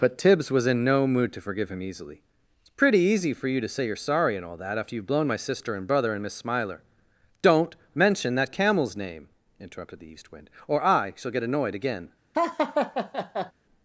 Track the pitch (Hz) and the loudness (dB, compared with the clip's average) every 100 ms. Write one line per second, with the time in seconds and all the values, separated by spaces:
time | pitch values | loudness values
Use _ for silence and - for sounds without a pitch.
0 | 123 - 185 190 - 131 120 120 123 139 | 2 4 4 4 4 2 2 2 4 2
1 | 135 127 120 - 101 98 95 92 95 90 | 4 2 0 -2 -8 -6 -4 -6 -8 -10
2 | 76 76 _ _ _ _ _ - 277 208 | -14 -16 _ _ _ _ _ 2 4 6
3 | 175 214 170 117 135 131 110 - 120 101 | 4 2 0 -2 -2 -2 -2 -4 -4 -4
4 | - 151 156 98 85 85 92 110 107 117 | -2 0 0 -2 -8 -10 -6 -6 -4 -8
5 | 95 143 151 110 - 127 - 101 92 143 | -2 0 2 -2 -4 -6 -6 -6 0 0
6 | 117 104 101 - 117 120 104 82 _ _ | 0 -2 -6 -8 -4 -2 -4 -8 _ _
7 | _ _ _ _ 190 160 170 - _ 143 | _ _ _ _ 6 6 2 -6 _ 2
8 | 202 196 123 127 135 - 202 202 123 104 | 2 4 0 0 -2 0 2 2 0 -4
9 | 95 80 - _ _ _ - - 85 - | -8 -10 -16 _ _ _ -16 -14 -14 -14
10 | 80 78 - - - - - 147 165 170 | -18 -20 -18 -20 -20 -20 -4 0 2 2
11 | 98 - 127 123 117 143 120 98 131 101 | 0 -6 -4 -4 -2 -2 -2 -2 -4 -6
12 | 85 _ _ 311 339 - 285 302 - 262 | -10 _ _ -2 -2 0 -2 0 -2 -4
13 | 196 - 185 202 185 _ _ _ | -6 -8 -6 -8 -8 _ _ _